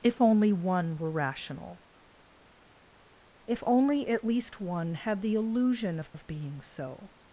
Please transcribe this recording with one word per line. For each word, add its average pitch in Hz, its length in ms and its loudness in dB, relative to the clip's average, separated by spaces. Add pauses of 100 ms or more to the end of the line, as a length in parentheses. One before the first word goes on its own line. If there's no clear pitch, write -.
If 240 160 4
only 220 320 6
one 175 460 0
were 160 140 -4
rational, 147 720 -6 (1600)
if 240 220 -4
only 277 400 4
At 226 180 -2
least 233 340 -2
one 170 360 -2
had 208 260 -2
the 214 140 0
illusion 226 640 0
of - 180 -10
of - 160 -18
being 147 320 -8
so 135 520 -12 (200)